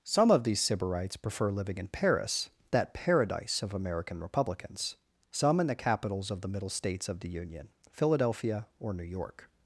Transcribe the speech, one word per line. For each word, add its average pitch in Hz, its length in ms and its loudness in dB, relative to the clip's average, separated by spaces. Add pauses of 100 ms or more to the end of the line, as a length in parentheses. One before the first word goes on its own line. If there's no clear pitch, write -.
Some 226 280 6
of 139 120 8
these 110 160 2
Sybarites 92 560 0
prefer 104 360 0
living 98 260 -2
in 90 100 -6
Paris, - 640 0 (220)
that 120 220 2
paradise 123 680 0
of 101 100 -4
American 87 480 -4
republicans, - 760 -4 (360)
some 151 280 2
in 170 80 0
the 127 80 -2
capitals 101 560 -2
of 95 100 -4
the - 60 -6
middle 98 220 -4
states - 380 -4
of 90 120 -6
the 90 100 -8
union, 85 400 -8 (220)
Philadelphia 120 760 0 (140)
or 107 140 -4
New 87 100 -6
York. - 480 -8 (140)